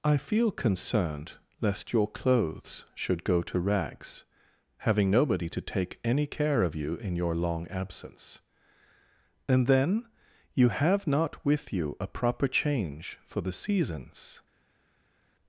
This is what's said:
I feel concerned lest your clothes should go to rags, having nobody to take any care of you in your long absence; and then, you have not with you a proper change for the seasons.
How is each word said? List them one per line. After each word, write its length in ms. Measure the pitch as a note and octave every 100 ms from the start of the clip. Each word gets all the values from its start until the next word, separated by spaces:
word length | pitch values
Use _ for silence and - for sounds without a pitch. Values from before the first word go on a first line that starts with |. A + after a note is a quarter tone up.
I 140 | D3+ D3
feel 320 | - G#3+ A#3
concerned 800 | - A2+ F#2+ - G#2+ E2+ D2+ D2+ - _ _
lest 340 | A2 G2+ -
your 140 | A2+ G2+
clothes 800 | - C3 B2+ E2 E2 - - -
should 280 | - - F2
go 200 | - F2
to 160 | F2 F#2
rags, 680 | F#2 G2+ D#2+ - - - - _ _ _ _ _
having 320 | A#2 G#2 G2
nobody 360 | G#2 C#3+ F#2 E2
to 120 | -
take 380 | - G2+ F2+ -
any 220 | A#2 C3+
care 380 | D3 - D3+ C#3
of 120 | F2
you 200 | D#2 D2
in 220 | E2 F#2+ F2
your 180 | F2 E2+
long 320 | E2+ E2 E2+
absence; 720 | F#2 F#2+ - C#2 - - - _ _ _ _ _ _ _ _ _ _ -
and 200 | C3 B2
then, 420 | C3 C#3+ G#3+ B3 _ _ _ _
you 160 | - B2
have 360 | G2+ D3+ G3+ -
not 380 | C#3+ E3 -
with 260 | C#3+ D3 -
you 280 | F#2+ D2+ -
a 60 | -
proper 420 | - A#2+ - C3+
change 680 | - D3 C#3+ E2+ D2 - - _
for 160 | G#2
the 100 | F2
seasons. 880 | - - G3+ A#2+ D#2 C2 - - - _ _ _ _ _ _ _ _ _ _